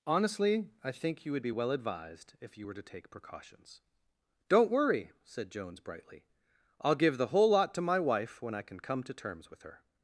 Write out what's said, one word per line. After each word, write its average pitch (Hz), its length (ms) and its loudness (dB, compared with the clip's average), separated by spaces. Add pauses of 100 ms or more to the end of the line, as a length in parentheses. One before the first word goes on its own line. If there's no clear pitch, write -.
Honestly, 208 640 2 (120)
I 131 80 -4
think 160 340 -4
you 151 60 -4
would 135 140 -2
be 120 80 -2
well 117 220 0
advised 87 680 -6
if - 180 -16
you 104 100 -10
were 101 80 -10
to 98 100 -10
take - 260 -16
precautions." - 720 -18 (680)
"Don't 208 200 6
worry," 220 440 0 (100)
said 98 280 -10
Jones 92 280 -10
brightly. - 460 -14 (560)
"I'll 151 140 4
give 143 220 4
the 123 100 2
whole 196 220 6
lot 196 260 4
to 175 60 -2
my 180 200 2
wife 117 400 0
when 117 120 -6
I 104 80 -4
can 95 200 -14
come 131 240 -6
to 135 80 -10
terms 87 360 -10
with - 140 -20
her." - 220 -20 (180)